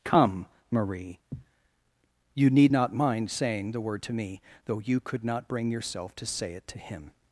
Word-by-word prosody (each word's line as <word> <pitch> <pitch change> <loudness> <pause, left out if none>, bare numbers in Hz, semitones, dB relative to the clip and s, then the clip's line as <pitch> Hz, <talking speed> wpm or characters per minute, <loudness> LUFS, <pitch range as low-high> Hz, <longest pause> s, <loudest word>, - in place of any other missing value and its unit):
Come, 95 -1 +4 0.2
Marie, 95 -5 -3 1.1
you 140 -1 +6
need 140 +1 +8
not 125 -4 +3
mind 115 -5 +1
saying 110 -6 -2
the 120 - -5
word 110 -3 -5
to 120 - -6
me, 100 -4 -6 0.2
though 110 -3 -3
you 125 +4 0
could 130 -2 -7
not 115 +1 -3
bring 115 -2 -2
yourself 115 -1 -6
to - - -10
say 85 - -4
it 95 - -15
to - - -11
him.' 75 - -13
115 Hz, 180 wpm, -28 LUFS, 100-125 Hz, 1.1 s, need